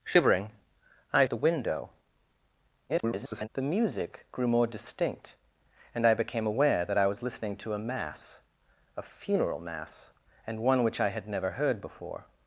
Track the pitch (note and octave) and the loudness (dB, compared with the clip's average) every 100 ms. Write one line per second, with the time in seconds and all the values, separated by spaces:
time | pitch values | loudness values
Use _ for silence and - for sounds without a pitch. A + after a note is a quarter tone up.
0 | - F#3 C3 F#2 G#2+ - _ _ _ _ | 4 4 6 4 0 -12 _ _ _ _
1 | _ C3+ C3+ A2+ D3 E3 F#2+ D2+ - _ | _ 2 2 4 2 2 -2 -4 -6 _
2 | _ _ _ _ _ _ _ _ _ D#3 | _ _ _ _ _ _ _ _ _ -2
3 | A#2 G2+ B2 G#2+ G#2+ - C3+ F#3+ A3 G2+ | 0 -4 -6 -6 -4 -2 0 2 0 0
4 | E2+ - - - B2 A#2+ A#2 A2+ - - | -6 -8 -12 -2 2 4 2 -2 -10 -2
5 | D#3+ F#2+ - - _ _ _ _ - A#2+ | -2 -2 -14 -20 _ _ _ _ -8 2
6 | A#2 A2 A2 A#2 A2 A2 C#3+ F#2+ F2+ G2+ | 4 4 0 0 -2 2 2 2 2 2
7 | G2 G2+ A#2+ - G#2+ G2 A2+ G#2 A2 B2+ | 2 2 -6 -4 -6 -6 -4 -4 -4 -4
8 | D#2 - - - _ _ _ _ _ - | -6 -8 -16 -18 _ _ _ _ _ -12
9 | - - - G3 F#2 D2+ E2+ E2 D2+ - | -12 -12 0 2 2 0 -6 -8 -8 -12
10 | - _ _ _ - A2 A#2+ C3 A#2 A2+ | -16 _ _ _ -10 -2 2 4 2 2
11 | G#2 G#2+ G2+ G2 F#2 F#2 C#3+ A2 D#2+ - | 0 0 -4 -2 -2 0 -2 -2 -6 -10
12 | E2+ E2+ - _ | -10 -10 -14 _